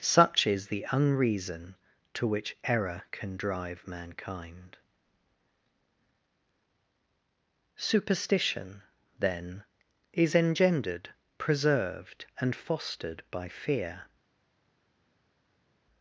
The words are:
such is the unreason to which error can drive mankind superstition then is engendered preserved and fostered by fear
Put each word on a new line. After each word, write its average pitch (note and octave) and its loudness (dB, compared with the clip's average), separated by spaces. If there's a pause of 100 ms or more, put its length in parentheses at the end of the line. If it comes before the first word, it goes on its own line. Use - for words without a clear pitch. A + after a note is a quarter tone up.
such - 6
is G2 2
the G2+ -4
unreason G#2 2 (400)
to B2 0
which G#2+ -2
error F#2+ 0
can F#2+ -8
drive F2+ -4
mankind F2 -10 (3000)
superstition C3+ 0 (380)
then F2+ -2 (480)
is E3+ 4
engendered E3 2 (280)
preserved C3 0 (140)
and B2+ 0
fostered - -6
by F#2 -6
fear F2+ -4 (1900)